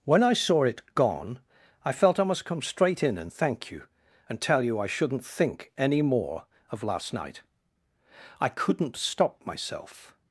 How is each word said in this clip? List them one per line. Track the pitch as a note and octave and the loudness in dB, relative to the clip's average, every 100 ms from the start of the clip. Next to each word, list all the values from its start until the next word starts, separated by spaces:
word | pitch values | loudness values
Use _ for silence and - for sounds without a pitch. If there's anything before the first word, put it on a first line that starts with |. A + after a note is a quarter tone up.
When | - E3+ | 4 4
I | A#3+ | 6
saw | - - D#3+ | 2 4 4
it | C3 - _ | 4 0 _
gone, | - B2 D2 E2 B2 _ _ _ _ | 0 0 0 -8 -12 _ _ _ _
I | C3+ | -6
felt | C#3+ F#3+ F3+ | 4 4 4
I | |
must | F#3+ F#3 | 0 -2
come | - E3 | -4 -6
straight | - - F#3 F3+ | -6 2 2 4
in | D3 F2+ | 0 -2
and | E2 | -8
thank | - D#3 A2+ - | -2 -2 -2 -8
you, | D2+ - _ _ _ _ | -14 -16 _ _ _ _
and | A#2 | -8
tell | - C#3+ | 0 2
you | A#2+ A2 | 2 -2
I | G2+ | -4
shouldn't | - D3 C3 | -2 -2 -2
think | - - D3 - - - | -8 -2 -2 -2 -12 -2
any | C3+ D3 | 2 2
more | D3 B2 D2+ D#2+ - _ _ | 2 2 0 -8 -12 _ _
of | A2+ | -8
last | G#2+ F2 - | -4 -4 -4
night. | G#2+ D2 - _ _ _ _ _ _ _ - - - | -8 -8 -14 _ _ _ _ _ _ _ -20 -20 -4
I | - | -2
couldn't | - - F#3 D3+ | 0 -2 0 -2
stop | - - - F#3 - | -4 -8 0 0 0
myself." | - D#2+ - D2+ - - - _ _ | -12 -10 -10 -10 -14 -20 -20 _ _